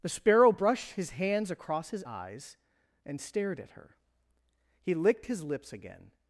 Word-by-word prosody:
The 175 - -6
Sparrow 225 +6 +7
brushed 215 +3 0
his 190 -5 -6
hands 200 +1 -2
across 155 -1 -6
his 215 -3 -8
eyes, 95 -6 -13 0.5
and 145 0 -9
stared 200 -2 -5
at - - -17
her. - - -24 0.9
He 180 - -1
licked 215 +7 +2
his 235 -10 -6
lips 145 -3 -7
again. - - -17
190 Hz, 160 wpm, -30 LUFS, 155-215 Hz, 0.9 s, Sparrow